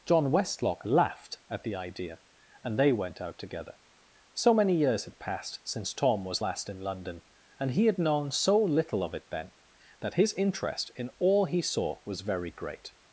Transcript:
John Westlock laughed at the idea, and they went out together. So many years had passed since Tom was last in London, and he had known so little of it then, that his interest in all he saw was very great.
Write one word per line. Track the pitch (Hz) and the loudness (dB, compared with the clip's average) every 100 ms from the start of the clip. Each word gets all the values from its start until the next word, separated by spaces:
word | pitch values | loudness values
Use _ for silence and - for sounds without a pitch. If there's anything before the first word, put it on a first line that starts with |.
John | - 170 139 | 4 4 6
Westlock | 160 190 - 104 87 | 2 0 -2 -2 -2
laughed | 101 147 131 - - - _ | 2 4 4 -2 -14 -16 _
at | 117 | -6
the | 117 | -4
idea, | 95 90 92 87 80 _ _ _ - | -6 -6 -6 -8 -8 _ _ _ -10
and | 127 110 | -4 2
they | 143 | 4
went | 113 92 - | 2 -2 -6
out | 87 - | -10 -8
together. | 95 85 - - _ _ _ _ _ | -10 -10 -10 -16 _ _ _ _ _
So | - 240 | 2 4
many | 226 202 | 6 4
years | 175 143 107 | 4 4 2
had | - - | -4 -10
passed | - 95 - - | -8 -6 -8 -10
since | - 120 101 | -8 -6 -6
Tom | - 139 104 | 0 2 2
was | 95 90 | -2 -4
last | 101 90 - | -4 -4 -8
in | 95 | -6
London, | 95 92 90 85 _ _ _ - | -6 -6 -8 -10 _ _ _ -6
and | 135 | -2
he | 135 226 | 2 2
had | 185 | 2
known | 160 147 143 | 2 0 0
so | - - 208 | 0 4 4
little | 202 147 151 104 | 4 2 2 -2
of | 85 | -2
it | 82 - | -6 -6
then, | 82 78 _ _ _ - - | -8 -8 _ _ _ -20 -8
that | 107 | -4
his | 165 220 | 2 2
interest | - 196 185 78 - - | 2 -2 0 -4 -4 -8
in | - 123 - | -8 -10 0
all | 185 202 | 2 4
he | 175 175 | 2 0
saw | - - 82 - | 0 0 -2 -4
was | - 92 | -6 -6
very | 95 92 87 | -2 -2 -4
great. | - 78 - - _ _ | -6 -8 -8 -16 _ _